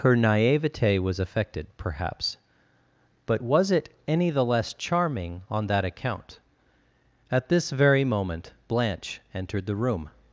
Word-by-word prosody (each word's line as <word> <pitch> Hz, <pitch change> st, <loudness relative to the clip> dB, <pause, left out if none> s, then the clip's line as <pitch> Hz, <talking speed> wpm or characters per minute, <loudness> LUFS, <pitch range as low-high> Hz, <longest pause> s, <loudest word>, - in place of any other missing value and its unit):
Her 130 Hz, -3 st, +6 dB
naivete 115 Hz, 0 st, +4 dB
was 95 Hz, 0 st, -2 dB
affected, 95 Hz, -2 st, -3 dB
perhaps, -, -, -4 dB, 0.9 s
but 115 Hz, +1 st, 0 dB
was 155 Hz, +11 st, +3 dB
it 170 Hz, -5 st, +2 dB, 0.2 s
any 170 Hz, +3 st, +2 dB
the 135 Hz, -4 st, +2 dB
less 115 Hz, -1 st, 0 dB
charming 120 Hz, -, -2 dB
on 105 Hz, -1 st, -2 dB
that 100 Hz, -1 st, +2 dB
account? 90 Hz, -2 st, -6 dB, 0.9 s
At 130 Hz, 0 st, +1 dB
this 175 Hz, -1 st, +2 dB
very 140 Hz, 0 st, +5 dB
moment 95 Hz, -7 st, -3 dB, 0.2 s
Blanche 115 Hz, -6 st, -2 dB
entered 95 Hz, +1 st, -5 dB
the 105 Hz, -, -2 dB
room. 105 Hz, -9 st, -2 dB
115 Hz, 135 wpm, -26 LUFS, 100-140 Hz, 0.9 s, Her